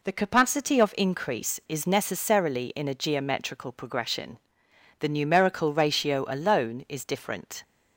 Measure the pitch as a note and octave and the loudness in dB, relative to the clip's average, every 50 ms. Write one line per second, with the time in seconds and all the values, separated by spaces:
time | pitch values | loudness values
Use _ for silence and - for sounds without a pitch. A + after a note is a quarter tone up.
0 | _ G3 F#3 - G#3 - - B3 B3+ - - D4 - - D4 B3+ G#3+ G3+ - - | _ -6 -4 -4 -4 2 4 4 4 4 0 -4 0 2 6 6 6 4 4 0
1 | G3 F#3 F3 - - - B2 A2 - - - - _ - D#3+ D#3 - F3+ F#3+ G#3 | 0 0 0 -2 -4 -6 -6 -4 -4 -6 -6 -6 _ -6 -6 -4 0 2 2 2
2 | - - F#3 - - - A3 G3+ F3 D#3 C3 B2 B2 A#2+ - - D3 C#3 C3+ C3 | 2 0 -6 -6 2 4 4 4 4 2 -2 -2 -4 -6 -6 -4 -4 -4 -4 -2
3 | - D#3+ D3 C#3 C3+ C#3 C3+ - C3 - C3 - - C3+ - - - A#2 - B2 | -2 0 0 0 0 -2 -4 -4 -4 -8 -10 -10 -12 -12 -12 -12 -12 -4 -4 -4
4 | A#2 - - - - - A#2 - _ _ _ _ _ _ _ _ _ _ _ _ | -2 -2 -6 -6 -8 -12 -16 -20 _ _ _ _ _ _ _ _ _ _ _ _
5 | - D3+ D3 D3 D3 D3 E3+ F3+ F#3+ F#3 - - E3 D3+ D3 D#3+ D3+ D3+ D3 - | -4 -2 0 0 2 4 6 6 6 4 2 0 -2 0 2 2 2 2 2 0
6 | - D3 C#3 C3+ B2+ - C3+ C#3 D#3+ G3+ G#3+ E3 B2 A2+ A#2 B2+ C#3+ - C#3+ C3 | 0 0 0 0 -2 -4 -6 -2 0 2 2 2 2 -2 -6 -10 -10 -10 -10 -10
7 | - - D3 - - - A2+ F2 - _ - - - _ _ _ _ _ _ | -6 -6 -6 -6 -6 -8 -8 -8 -8 _ -16 -16 -16 _ _ _ _ _ _